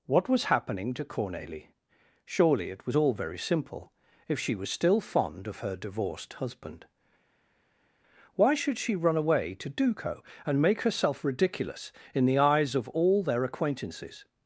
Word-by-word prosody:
What -, -, +3 dB
was 255 Hz, -2 st, +3 dB
happening 105 Hz, +6 st, 0 dB
to 150 Hz, -, -5 dB
Cornélie? 85 Hz, -, -7 dB, 0.6 s
Surely 160 Hz, -8 st, +3 dB
it 95 Hz, -, -14 dB
was 125 Hz, -, +1 dB
all 150 Hz, -3 st, +5 dB
very 105 Hz, -, -6 dB
simple, -, -, -3 dB, 0.4 s
if -, -, 0 dB
she -, -, -1 dB
was 95 Hz, 0 st, -6 dB
still 190 Hz, +6 st, +3 dB
fond 95 Hz, -, -2 dB
of 105 Hz, -, -8 dB
her 95 Hz, -1 st, -4 dB
divorced 105 Hz, +3 st, -6 dB
husband! -, -, -9 dB, 1.5 s
Why 225 Hz, +10 st, +6 dB
should 285 Hz, -4 st, -1 dB
she 225 Hz, -2 st, -1 dB
run 165 Hz, -2 st, +2 dB
away 155 Hz, -, +2 dB
to 140 Hz, -, -9 dB
Duco 240 Hz, -, -2 dB, 0.2 s
and 145 Hz, -1 st, +2 dB
make 200 Hz, +8 st, +3 dB
herself 195 Hz, -, 0 dB
ridiculous 140 Hz, +7 st, -1 dB, 0.2 s
in 130 Hz, -2 st, +4 dB
the 130 Hz, +1 st, +4 dB
eyes 145 Hz, 0 st, +5 dB
of 135 Hz, -5 st, -1 dB
all 185 Hz, +5 st, +3 dB
their 130 Hz, -9 st, 0 dB
acquaintances? 155 Hz, -, -5 dB
145 Hz, 160 wpm, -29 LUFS, 120-185 Hz, 1.5 s, Why